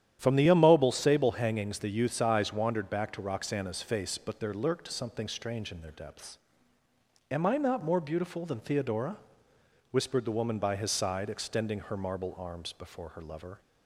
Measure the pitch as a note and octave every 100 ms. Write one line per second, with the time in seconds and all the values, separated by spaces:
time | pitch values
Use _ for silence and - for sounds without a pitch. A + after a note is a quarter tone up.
0 | _ _ C3 C3+ D3+ F3+ D#3+ E3 C3 -
1 | D3 D3 B2+ A2+ A#2 A2 G2+ G#2 G#2+ G#2
2 | A#2+ - A#2 A2 G2+ G#2 A2+ A2 F#2+ G#2
3 | G#2+ - G2 F#2+ - G#2 F#2+ E2+ - A2
4 | F2+ - - - G#2+ G2+ C#3 F3 - -
5 | A#2+ - G#2+ - A#2 A#2 G#2 F2 D#2+ D2+
6 | D2+ - - - _ _ _ _ _ _
7 | _ _ _ C#3 F#3 C#4+ C4+ B3+ D#3 F3+
8 | D3 E3+ F3 E3+ E3+ A#2 - C#3+ B2+ G#2+
9 | C3+ G#3+ - _ _ _ _ _ _ C3
10 | - C3 A2+ A2 A#2 A2 G2+ G2 G#2 -
11 | G2 F#2 G#2 G#2 - A2+ A2 G#2 - G2+
12 | F#2+ F#2 F#2 F2+ F2+ E2+ E2+ - F2+ -
13 | E2+ - D#2 D#2 F2+ G2 _ _